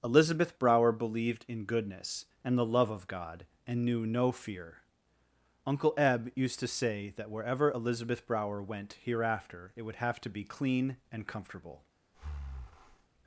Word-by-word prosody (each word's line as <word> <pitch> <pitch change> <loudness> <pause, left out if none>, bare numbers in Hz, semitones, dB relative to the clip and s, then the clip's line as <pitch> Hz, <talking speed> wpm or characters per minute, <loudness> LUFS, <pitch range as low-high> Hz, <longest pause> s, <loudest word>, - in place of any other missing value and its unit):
Elizabeth 160 +6 +6
Brower 115 -2 +7
believed 115 +1 -2
in 115 -4 -7
goodness 105 -4 -3 0.2
and 125 0 +2
the 120 - +4
love 120 +1 +4
of 100 -3 -8
God, 85 -1 -9 0.2
and 120 0 0
knew 120 -1 +1
no 120 +3 +3
fear. 90 -9 -11 0.9
Uncle 145 +3 +3
Eb 125 -4 +4
used 130 -1 -1
to 125 - -2
say 105 -5 -2
that 110 -2 -9
wherever 130 +7 +2
Elizabeth 120 -1 -2
Brower 105 -3 -2
went 100 +1 -9
hereafter 110 -5 -2
it 115 - -11
would 110 0 -9
have 120 0 -2
to - - -7
be 105 -1 -8
clean 130 -1 0 0.2
and 110 -3 -9
comfortable. - - -11
115 Hz, 150 wpm, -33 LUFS, 105-125 Hz, 0.9 s, Brower